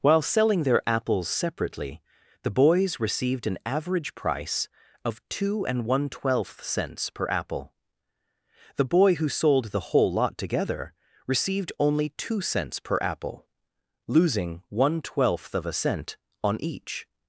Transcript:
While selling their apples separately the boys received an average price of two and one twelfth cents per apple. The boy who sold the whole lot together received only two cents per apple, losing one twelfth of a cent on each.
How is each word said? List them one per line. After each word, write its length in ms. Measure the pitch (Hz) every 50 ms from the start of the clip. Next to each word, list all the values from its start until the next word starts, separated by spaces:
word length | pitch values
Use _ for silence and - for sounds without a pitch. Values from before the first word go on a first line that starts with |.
While 220 | - 147 156 160 143
selling 400 | - - 220 220 220 208 180 147
their 180 | 135 120 113 -
apples 420 | - 117 113 - - 107 95 85 -
separately 720 | - - - 170 - - 90 78 - - 76 69 69 - _ _ _ _ _ _ _ _
the 100 | _ 120
boys 480 | 98 127 135 156 175 185 196 185 - -
received 460 | 117 104 - - 127 123 131 123 -
an 140 | 104 95 - _
average 480 | 120 127 151 156 175 185 175 151 - _
price 520 | - - 82 69 71 76 - - - - - _ _ _ _ _ _ _
of 160 | 120 110 - _ _
two 340 | - - 202 202 208 214 -
and 180 | - 127 123 113
one 240 | 113 127 139 143 139
twelfth 540 | - - - 135 131 120 98 - - - -
cents 480 | - - 107 85 71 85 - - -
per 160 | _ - 98 -
apple. 440 | 92 87 85 - 82 69 69 - _ _ _ _ _ _ _ _ _ _ _ _ _ _ _ _ _ _ - - -
The 80 | - 139
boy 280 | 127 170 180 196 196 175
who 140 | 131 160 143
sold 360 | - - - 156 139 135 117
the 260 | 104 - 98 - -
whole 200 | - 143 113 95
lot 280 | 85 107 123 - - -
together 540 | 98 87 110 143 190 - 82 73 67 - _ _ _ _ _ _ _
received 440 | - 131 - - 196 190 196 185 - -
only 360 | - 147 147 147 147 151 151 _
two 240 | - - - 220 208
cents 400 | 175 - - 98 78 65 - -
per 180 | _ - 101 -
apple, 440 | - 95 82 _ - 71 - - _ _ _ _ _ _ _ _ _ _ _ _ _
losing 560 | - 120 156 180 160 110 104 90 85 82 87 _ _
one 320 | 104 107 131 147 165 165
twelfth 520 | - - - 143 131 110 90 - - - -
of 120 | 92 80
a 80 | 85 82
cent 420 | - - 151 107 80 73 - - _ _ _ _ _
on 160 | - 104 101 -
each. 480 | - 165 131 - _ - - - - _ _ _ _